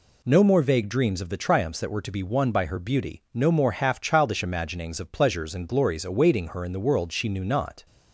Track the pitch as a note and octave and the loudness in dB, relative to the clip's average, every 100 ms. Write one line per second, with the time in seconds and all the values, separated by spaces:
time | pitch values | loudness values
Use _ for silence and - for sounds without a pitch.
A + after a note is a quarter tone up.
0 | _ _ B2 D#3 G#3 F#3 C#3 B2+ G#2+ A#2+ | _ _ 4 6 6 6 4 2 0 0
1 | A#2 F#2 F2+ F#2+ - D#3 E2 - G2 G#2 | 0 0 -4 -6 0 2 0 -6 -6 -6
2 | G2+ G2 F#2+ B2 C3 G2+ E2 F#2 F2+ C3+ | -6 -6 -2 0 2 0 -2 -6 -2 -4
3 | F2 - _ A#2 D3 E3 C3 - C3+ B2+ | -4 -12 _ 0 2 4 2 0 -2 -2
4 | - D#3+ C#3 G#2 F2+ F2 E2 F2 E2 D#2+ | 0 2 2 0 -4 -4 -4 -6 -8 -8
5 | F2 - C#3+ F2 D#2 F2+ F2 B2+ B2 D#2 | -12 0 2 2 -6 -8 -4 0 0 -2
6 | F2+ F#2+ E3+ C3 E2 F2+ F2+ F#2 A2+ B2 | -4 2 4 4 -4 -6 -6 -2 0 0
7 | E2+ - A2 G2 F#2 C3+ - - - _ | -2 -4 -4 -2 -2 -2 -4 -12 -20 _
8 | _ | _